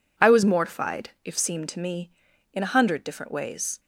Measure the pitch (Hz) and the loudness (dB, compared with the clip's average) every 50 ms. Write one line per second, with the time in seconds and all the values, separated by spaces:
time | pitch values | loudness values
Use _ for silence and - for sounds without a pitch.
0 | _ _ _ _ - 226 233 233 196 214 180 170 165 - - - - - - - | _ _ _ _ 6 8 8 6 6 4 2 2 0 -2 -4 -6 -6 -6 -6 -8
1 | - - _ _ _ - 165 - - - 170 165 156 151 - 175 175 180 175 175 | -12 -14 _ _ _ -10 -6 -6 -4 -4 -4 -6 -8 -8 -8 -8 -6 -6 -6 -6
2 | 175 170 _ _ _ _ _ _ _ _ _ 190 196 180 - 262 247 202 160 139 | -8 _ _ _ _ _ _ _ _ _ _ -6 -4 2 2 2 4 4 0 -4
3 | _ 156 - - - - - 143 143 - - - - - - - _ | _ -10 -12 -12 -12 -8 -8 -6 -6 -8 -8 -8 -8 -8 -8 -10 _